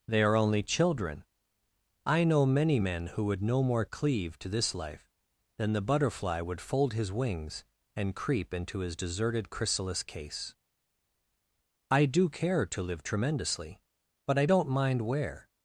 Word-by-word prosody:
They 110 -2 +3
are 105 +1 +5
only 105 -1 +3
children! 105 - +1 0.8
I 160 +3 +4
know 155 -4 +5
many 140 +1 +4
men 90 -4 -2
who 105 +3 -3
would 100 -1 -1
no 125 +5 +2
more 120 -4 +2
cleave 105 - -2
to 95 - -8
this 110 0 +1
life 80 -4 -10 0.5
than 110 -1 0
the 105 - 0
butterfly 115 - 0
would 85 0 -6
fold 135 -3 0
his 110 -4 -2
wings 95 -10 -4 0.3
and 100 -2 -3
creep 120 -11 -2
into 90 +3 -5
his 90 -2 -4
deserted 105 +5 -2
chrysalis 95 -4 -1
case. 75 0 -8 1.4
I 140 +2 +6
do 175 +6 +3
care 165 0 0
to 95 - -4
live 90 -4 -6
tremendously, 120 - -2 0.4
but 140 0 +1
I 140 - +5
don't 180 -1 +5
mind 130 -2 +1
where. 130 +6 -3
110 Hz, 155 wpm, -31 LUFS, 95-135 Hz, 1.4 s, I